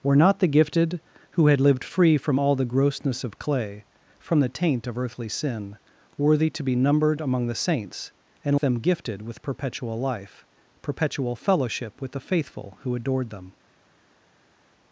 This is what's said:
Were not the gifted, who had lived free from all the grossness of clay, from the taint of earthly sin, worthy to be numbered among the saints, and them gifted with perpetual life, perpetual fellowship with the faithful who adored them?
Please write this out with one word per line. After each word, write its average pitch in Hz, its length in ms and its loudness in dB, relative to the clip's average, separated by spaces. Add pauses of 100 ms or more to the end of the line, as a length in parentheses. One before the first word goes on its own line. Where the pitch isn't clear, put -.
Were 139 120 2
not 175 240 6
the 185 80 2
gifted, 160 520 2 (320)
who 160 140 4
had 147 160 6
lived 135 220 4
free 165 340 2
from 135 220 0
all 143 180 2
the 127 100 0
grossness 135 580 0
of 113 140 -8
clay, 107 460 -4 (340)
from 156 220 0
the 127 80 2
taint 131 400 -2
of 113 100 -6
earthly 120 300 -6
sin, 104 480 -6 (400)
worthy 151 360 2
to - 120 -8
be 131 100 0
numbered 147 460 2
among 127 280 -2
the 117 80 -4
saints, - 580 -6 (280)
and 143 160 0
them 123 220 0
gifted 113 420 -2
with 110 200 -12
perpetual 123 580 -6
life, 113 440 -6 (380)
perpetual 131 540 -4
fellowship 131 640 -2
with 131 100 -8
the 139 100 -8
faithful - 600 -6
who 123 160 -4
adored 127 340 -2
them? 92 220 -14 (1400)